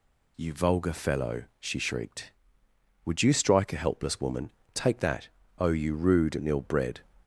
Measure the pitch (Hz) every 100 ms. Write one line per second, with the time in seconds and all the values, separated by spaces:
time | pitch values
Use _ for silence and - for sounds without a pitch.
0 | _ _ _ - 82 71 87 90 85 78
1 | - 69 60 60 60 _ - - - 62
2 | 53 - - _ _ _ _ _ _ _
3 | - 85 120 147 - 95 98 78 82 -
4 | 69 - 67 62 71 _ _ - 131 -
5 | 85 64 - _ _ - 87 80 78 76
6 | 90 90 80 73 76 73 64 73 64 -
7 | _ _